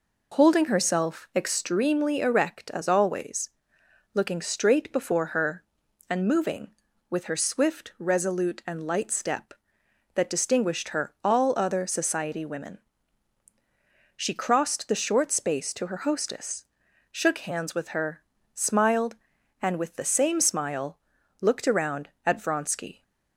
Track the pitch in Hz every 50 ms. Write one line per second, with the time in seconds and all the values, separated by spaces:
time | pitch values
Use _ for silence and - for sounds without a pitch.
0 | _ _ _ _ _ _ - - 285 320 311 330 311 233 240 180 - - 180 165
1 | 165 165 156 - - _ _ 180 175 - - - - - 175 185 247 294 302 294
2 | 294 294 294 277 - 254 240 214 156 180 _ - - - - 185 - - 180 202
3 | 208 185 - - - - - - - - _ _ _ _ _ _ _ _ _ _
4 | _ _ _ 202 196 - 180 170 - - - - - 202 254 302 302 - - 262
5 | - - 175 165 160 160 - 165 160 151 165 180 _ _ _ _ _ _ _ _
6 | _ _ 185 185 185 202 294 330 320 - - - - - _ _ _ _ _ _
7 | _ _ 175 180 - - 160 156 - - - - 185 214 208 - - - _ _
8 | 175 180 180 180 175 190 185 180 180 175 165 - _ - 170 160 156 156 170 190
9 | - - - - - 165 147 117 _ _ - _ _ _ _ _ _ _ _ _
10 | _ _ _ 190 180 180 175 165 - - 254 254 220 175 160 - - - - 156
11 | 143 - _ _ - 202 220 247 262 269 - - 190 185 190 185 185 185 - -
12 | - - - 160 156 156 151 160 160 147 147 143 - - 190 - _ _ _ _
13 | _ _ _ _ _ _ _ _ _ - _ _ _ _ _ _ _ _ _ _
14 | _ _ _ - - - - - - - 240 262 294 - - - - - 220 -
15 | - - 202 247 302 294 - - - 175 156 135 - - - - 180 175 185 180
16 | - 285 302 285 - - - - - - - - _ _ _ _ _ _ _ _
17 | _ _ - - - 330 320 - - 185 180 170 165 160 - 175 160 - - 160
18 | 160 156 170 - _ _ _ _ _ _ _ - - - 214 208 214 220 226 226
19 | 233 233 - _ _ _ _ _ _ _ _ _ - 185 180 160 165 - _ -
20 | - - - - 269 320 339 330 - - - 156 147 143 147 131 139 151 - _
21 | _ _ _ _ _ _ _ _ 190 202 254 - - 269 220 180 156 151 143 143
22 | 151 - _ _ _ 170 180 208 - 165 156 147 151 - - - - - - _
23 | _ _ _ _ _ _ _